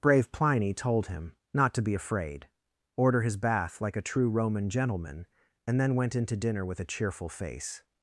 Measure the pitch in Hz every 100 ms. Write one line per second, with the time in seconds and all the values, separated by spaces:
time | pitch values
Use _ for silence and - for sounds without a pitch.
0 | 147 139 123 - 151 131 101 98 123 113
1 | 98 85 82 _ _ 139 131 - 107 98
2 | - 107 78 71 - _ _ _ _ -
3 | 127 120 113 98 117 110 87 - 107 104
4 | - 135 120 110 110 107 101 117 131 95
5 | 82 73 87 _ _ _ - 127 135 127
6 | 123 123 113 107 113 104 92 90 87 -
7 | 104 - 85 - 87 64 - - _ _